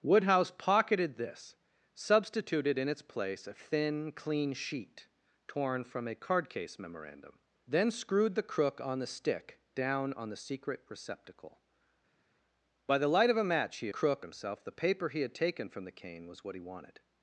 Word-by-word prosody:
Woodhouse 190 Hz, -3 st, +7 dB
pocketed 190 Hz, -, +3 dB
this, 120 Hz, 0 st, -8 dB, 0.4 s
substituted 205 Hz, -10 st, +2 dB
in 135 Hz, +2 st, 0 dB
its 150 Hz, 0 st, -4 dB
place 95 Hz, -9 st, -5 dB
a 100 Hz, -, -11 dB
thin 150 Hz, +2 st, -2 dB
clean 150 Hz, -1 st, -2 dB
sheet -, -, -7 dB, 0.4 s
torn 130 Hz, -3 st, -2 dB
from 125 Hz, -1 st, -7 dB
a 115 Hz, -, -5 dB
card 180 Hz, -1 st, 0 dB
case -, -, -8 dB
memorandum, 80 Hz, -6 st, -14 dB, 0.3 s
then 185 Hz, -, +4 dB
screwed 220 Hz, -2 st, +2 dB
the 215 Hz, -, 0 dB
crook 145 Hz, -6 st, 0 dB
on 130 Hz, -1 st, -3 dB
the 125 Hz, -1 st, -4 dB
stick -, -, -4 dB
down 135 Hz, +1 st, 0 dB
on 115 Hz, -3 st, -8 dB
the 105 Hz, -, -8 dB
secret 135 Hz, +5 st, -6 dB
receptacle. -, -, -13 dB, 1.3 s
By 140 Hz, -, +4 dB
the 145 Hz, +1 st, +2 dB
light 185 Hz, +10 st, +7 dB
of 240 Hz, -, +5 dB
a 220 Hz, -, +4 dB
match 170 Hz, -4 st, +1 dB
he 115 Hz, -, -5 dB
crook 140 Hz, +7 st, 0 dB
himself 100 Hz, -1 st, -8 dB
the -, -, -10 dB
paper 175 Hz, 0 st, 0 dB
he 155 Hz, 0 st, -3 dB
had 125 Hz, -4 st, -3 dB
taken 170 Hz, +1 st, -1 dB
from 100 Hz, -, -11 dB
the 90 Hz, -, -12 dB
cane 85 Hz, -2 st, -14 dB
was 90 Hz, -, -17 dB
what 95 Hz, -1 st, -8 dB
he 95 Hz, -, -11 dB
wanted. 90 Hz, +1 st, -15 dB
145 Hz, 175 wpm, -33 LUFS, 120-180 Hz, 1.3 s, Woodhouse